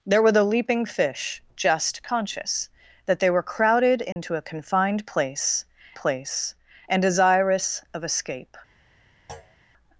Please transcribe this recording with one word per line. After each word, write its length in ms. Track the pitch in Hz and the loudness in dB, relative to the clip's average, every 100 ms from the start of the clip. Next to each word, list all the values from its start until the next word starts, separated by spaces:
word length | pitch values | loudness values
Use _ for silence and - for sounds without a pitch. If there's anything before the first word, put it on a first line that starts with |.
There 200 | - 208 | 4 4
were 80 | 220 | 6
the 120 | 214 | 4
leaping 440 | 202 226 240 233 233 | 2 0 0 -2 -2
fish, 560 | - 147 - - - _ | -2 -2 -2 -10 -10 _
just 460 | - 185 160 - - | -2 0 2 -2 -6
conscious 680 | - 240 202 - - - - _ _ _ | -6 -4 -4 -8 -6 -8 -8 _ _ _
that 140 | - 180 | -4 0
they 100 | 185 | 2
were 140 | 175 | 2
crowded 580 | 175 - 220 233 254 254 | -2 0 2 4 2 0
into 320 | - 180 - | -4 -10 -6
a 80 | 160 | -6
confined 640 | - 156 - 190 196 208 | -6 -12 -2 0 0 -2
place 580 | 208 170 139 139 - - - _ - | -4 -4 -4 -4 -4 -4 -8 _ -20
place, 600 | - 160 131 135 - - - _ - - | -4 -2 -2 -6 -8 -8 -12 _ -20 -2
and 120 | 185 | 2
desirous 800 | 190 180 185 185 190 190 - - _ | 4 6 6 6 4 2 0 -8 _
of 100 | 160 | -10
escape. 540 | 160 - - 127 131 - - _ _ _ _ _ - - _ _ _ _ _ | -6 -6 -6 -10 -12 -20 -20 _ _ _ _ _ -20 -20 _ _ _ _ _